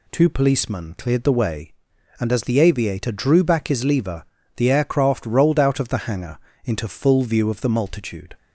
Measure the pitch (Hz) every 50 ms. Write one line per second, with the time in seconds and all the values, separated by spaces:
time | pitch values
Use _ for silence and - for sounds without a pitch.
0 | _ _ - - 170 165 - - 135 139 135 127 - - 104 90 85 82 85 -
1 | - 120 123 123 120 143 131 120 110 87 78 73 - - - _ _ _ _ _
2 | _ _ _ - 120 117 123 120 - - 120 135 160 175 147 127 113 104 95 98
3 | - 127 107 98 - 131 156 180 180 160 170 156 - - 143 117 120 139 147 135
4 | 101 95 85 82 - _ _ _ _ _ _ - 120 123 131 147 147 _ - 143
5 | 135 139 131 - - 113 110 131 143 156 151 151 139 139 135 - 131 - - 113
6 | - - 107 95 90 80 78 - - _ _ _ - 123 113 - 120 104 - -
7 | - 139 135 131 127 113 113 110 107 107 107 - - 123 110 113 104 95 - -
8 | - - - 80 78 - - _ _ _